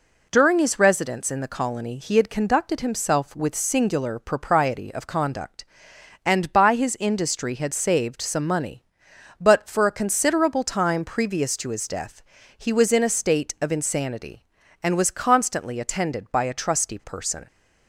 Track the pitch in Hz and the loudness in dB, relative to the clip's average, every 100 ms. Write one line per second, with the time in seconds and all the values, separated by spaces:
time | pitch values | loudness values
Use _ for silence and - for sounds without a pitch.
0 | _ _ _ 233 208 349 294 - 196 190 | _ _ _ 4 4 4 2 4 4 4
1 | 127 120 - 135 135 - 123 117 117 127 | -4 -6 -6 -6 -6 -4 -4 -4 -6 -10
2 | - 214 214 - 208 262 - 311 247 220 | 2 2 2 -2 2 0 0 -6 -4 -4
3 | - 147 143 151 151 - - 262 226 165 | 0 0 0 -4 -4 -2 -2 2 2 0
4 | 127 113 - 143 - 165 139 117 101 - | -2 -6 -6 -6 2 4 4 -2 -8 -12
5 | - 165 143 123 78 - - _ - - | -6 -2 -2 -4 -10 -14 -20 _ -20 -20
6 | - - 170 185 165 196 202 233 254 - | -20 -6 0 0 2 6 6 4 0 0
7 | 208 214 165 - 123 127 147 - - 170 | -2 0 -2 -4 -6 -4 -4 -2 2 2
8 | 117 127 - 156 151 180 123 - _ _ | 0 -6 -6 -2 0 -2 -4 -10 _ _
9 | _ - - - 196 214 - - 208 - | _ -20 -20 0 4 4 4 0 0 0
10 | 202 - 294 320 320 262 254 208 175 170 | -4 0 2 2 2 0 -4 0 0 0
11 | 165 - 220 185 135 - 131 110 - 92 | -2 -2 -2 -2 -2 -4 -6 -6 -6 -8
12 | 82 - _ _ - _ 233 226 226 233 | -8 -16 _ _ -20 _ -2 4 4 4
13 | 233 - 185 156 147 - 151 156 - 147 | 2 0 0 0 0 -6 -2 -2 -2 -4
14 | 135 117 71 - _ _ _ _ 175 180 | -4 -8 -12 -18 _ _ _ _ -2 0
15 | 180 - - 254 - 156 107 120 120 196 | 0 -2 2 2 2 -6 -6 -6 -6 -4
16 | 170 120 104 127 127 127 - 156 - 104 | -4 -4 -2 -2 -2 -4 -2 -2 -2 -8
17 | - 92 - 78 - _ _ _ | -12 -10 -8 -8 -12 _ _ _